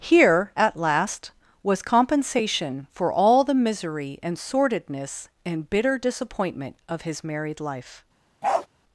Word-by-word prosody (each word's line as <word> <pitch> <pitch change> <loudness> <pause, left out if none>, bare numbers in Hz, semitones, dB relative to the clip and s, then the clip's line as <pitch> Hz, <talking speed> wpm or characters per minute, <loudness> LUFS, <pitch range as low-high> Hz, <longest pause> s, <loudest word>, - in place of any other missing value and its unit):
Here, 205 - +7
at 215 -5 +3
last, 160 +4 0 0.3
was 195 -2 0
compensation 235 - +1
for 170 -2 -2
all 230 +9 +6
the 285 -1 0
misery 170 - -2
and 170 +1 -5
sordidness 160 - -3
and 160 -4 -6
bitter 265 - +1
disappointment 215 - -5
of 165 -1 -7
his 160 -1 -7
married 155 0 -6
life. 140 -5 -10
175 Hz, 120 wpm, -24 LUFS, 155-235 Hz, 0.3 s, Here